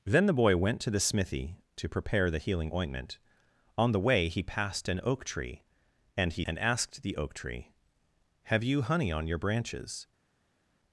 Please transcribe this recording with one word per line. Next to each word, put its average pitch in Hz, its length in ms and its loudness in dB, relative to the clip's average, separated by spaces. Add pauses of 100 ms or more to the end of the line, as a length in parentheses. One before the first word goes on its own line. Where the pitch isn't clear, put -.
Then 143 200 6
the 196 80 4
boy 113 240 6
went 98 240 2
to 120 100 -2
the 101 80 0
smithy, 87 580 0 (180)
To - 140 -6
prepare 92 420 0
the 80 80 -2
healing 82 340 -2
ointment, 69 460 -4 (580)
On 120 140 4
the 104 80 4
way 95 300 4
he 92 140 -2
passed - 460 -4
an 92 140 0
oak 127 200 0
tree, - 400 -8 (540)
And 87 160 2
he 85 120 -4
and 80 120 -4
asked - 440 -4
the 98 140 -4
oak 73 180 -6
tree, 60 380 -10 (720)
"Have 110 200 0
you 139 180 0
honey 127 300 0
on 78 160 -2
your 82 100 -2
branches? 101 680 -4 (880)